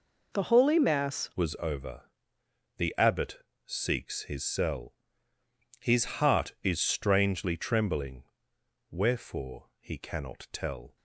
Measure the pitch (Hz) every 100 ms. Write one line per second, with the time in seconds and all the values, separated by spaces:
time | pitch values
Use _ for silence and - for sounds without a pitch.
0 | _ _ _ - 185 233 277 320 226 143
1 | 139 - - - 82 - 82 71 67 60
2 | _ _ _ _ _ _ _ - 87 -
3 | 113 87 78 - _ _ - - - 67
4 | - - - 71 - - 85 69 58 _
5 | _ _ _ _ _ _ _ _ - 120
6 | - - 151 98 67 _ 98 85 - -
7 | 104 98 101 92 92 85 - 113 104 78
8 | 67 65 - _ _ _ _ _ _ 90
9 | 107 123 - 78 65 62 _ _ - 78
10 | - 80 67 - - - 76 64 60 _